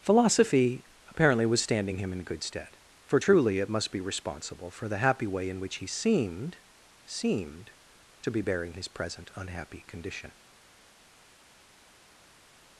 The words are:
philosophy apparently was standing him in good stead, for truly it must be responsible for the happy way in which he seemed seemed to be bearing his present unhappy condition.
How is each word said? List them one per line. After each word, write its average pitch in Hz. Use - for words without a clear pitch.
philosophy 190
apparently 131
was 117
standing 98
him 95
in 90
good 82
stead, -
for 143
truly 127
it 98
must 110
be 101
responsible 87
for -
the 104
happy 127
way 95
in 92
which 95
he 95
seemed 131
seemed 90
to -
be 110
bearing 87
his 92
present -
unhappy 87
condition. -